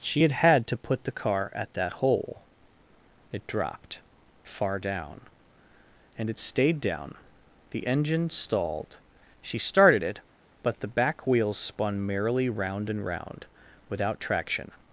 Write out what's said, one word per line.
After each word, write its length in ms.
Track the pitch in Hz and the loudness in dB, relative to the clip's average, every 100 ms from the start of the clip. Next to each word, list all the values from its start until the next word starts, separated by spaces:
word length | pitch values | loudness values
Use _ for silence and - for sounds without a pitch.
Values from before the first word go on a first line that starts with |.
She 200 | - 143 | -2 4
had 100 | 160 | 4
had 340 | 135 165 143 113 | 6 6 6 2
to 100 | 120 | -6
put 260 | - 131 | -2 -2
the 80 | - | -2
car 400 | - 110 98 98 | -4 -2 -2 -2
at 200 | - 98 | -6 -6
that 180 | - 90 | -4 -4
hole. 500 | - 131 120 - - - _ _ _ _ - _ _ _ | 0 2 2 -2 -12 -18 _ _ _ _ -20 _ _ _
It 120 | 101 - | -12 -6
dropped, 520 | 107 80 - - - _ _ _ _ | -4 -4 -6 -16 -16 _ _ _ _
far 340 | - - 98 98 | -16 -4 -2 -2
down, 400 | 98 95 73 - - _ _ _ _ - - _ _ - | -4 -4 -8 -14 -18 _ _ _ _ -20 -20 _ _ -6
and 120 | 110 | -4
it 100 | 110 | -2
stayed 420 | - - 139 160 | 0 2 2 2
down. 360 | 117 78 69 - - - - _ - | -2 -4 -8 -14 -20 -20 -20 _ -10
The 140 | - - | -6 0
engine 440 | 139 151 160 170 | 0 2 0 -2
stalled. 680 | - - 107 82 78 - - - _ - _ | -4 -2 0 0 -4 -8 -16 -20 _ -20 _
She 160 | - 117 | -8 -4
started 460 | - 190 196 113 | 2 8 8 8
it, 180 | 85 104 - _ _ _ | 0 -6 -16 _ _ _
but 160 | 120 - | -2 -2
the 80 | 107 | -4
back 400 | - 127 - - | 0 0 0 2
wheels 300 | 123 104 104 | 2 2 -2
spun 480 | - - 107 101 98 | -4 -2 -2 0 -2
merrily 420 | 98 110 127 127 | 0 0 0 0
round 400 | 107 95 98 107 | -2 -4 -4 -4
and 180 | 107 101 | -4 -4
round, 400 | 85 - - - - - - - | -6 -8 -14 -18 -20 -20 -20 -10
without 320 | 104 101 - | -2 -2 -2
traction. 520 | - 95 82 - - - _ | -2 -2 -2 -8 -8 -18 _